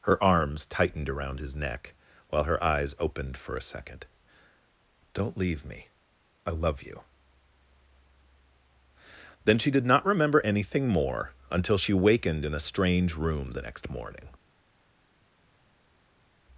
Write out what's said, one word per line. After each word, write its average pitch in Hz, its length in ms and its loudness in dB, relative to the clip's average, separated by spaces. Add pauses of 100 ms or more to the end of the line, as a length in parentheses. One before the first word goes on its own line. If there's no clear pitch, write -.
Her - 220 2
arms 80 420 2
tightened 78 440 -2
around 69 300 -6
his 69 160 -8
neck 69 380 -8 (360)
while 76 160 0
her 80 180 0
eyes 73 340 0
opened 69 400 -4
for - 180 -8
a 62 60 -6
second. - 460 -10 (1040)
"Don't - 240 -4
leave 87 260 -2
me, - 260 -14 (560)
I 85 60 -2
love 80 300 0
you." 50 220 -16 (2500)
Then 110 140 6
she 143 120 2
did 131 140 2
not 127 200 4
remember 151 380 4
anything 104 440 0
more 67 460 0 (180)
until 92 260 2
she - 160 0
wakened 92 520 4
in 76 80 -2
a 73 120 -2
strange 90 500 2
room 76 360 -4
the 62 100 -6
next 58 300 -12
morning. 58 400 -12 (2250)